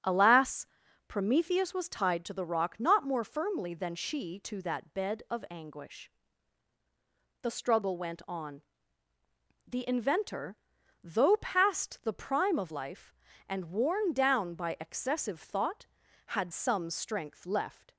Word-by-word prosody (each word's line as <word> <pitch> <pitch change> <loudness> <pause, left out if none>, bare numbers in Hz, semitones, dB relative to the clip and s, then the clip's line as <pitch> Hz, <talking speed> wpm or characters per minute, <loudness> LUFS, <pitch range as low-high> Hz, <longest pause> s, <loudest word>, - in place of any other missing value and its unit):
Alas! 215 +8 +7 0.4
Prometheus 340 - +2
was 365 -2 -3
tied 180 - 0
to 200 - -8
the 185 -1 -4
rock 170 +3 -1
not 375 - +5
more 260 -4 0
firmly 310 - -3
than 170 0 -5
she 190 - -5
to 205 -4 -6
that 165 -3 -5
bed 195 +4 -3
of 235 -1 -4
anguish! 155 -4 -12 1.3
The 240 - -2
struggle 215 -8 +1
went 170 -1 -6
on. 150 -4 -7 1.1
The 250 0 -4
inventor, 275 - -1 0.5
though 245 - +5
past 385 -1 +2
the 220 -2 -1
prime 310 - +1
of 165 -5 -6
life, 140 -3 -9 0.3
and 190 -4 -5
worn 335 - +1
down 265 -10 +3
by 170 -1 -4
excessive 215 - -3
thought, 210 - -3 0.4
had 185 -5 -2
some 185 -4 -1
strength 175 -3 -5
left. 210 - -4
205 Hz, 130 wpm, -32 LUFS, 175-275 Hz, 1.3 s, Alas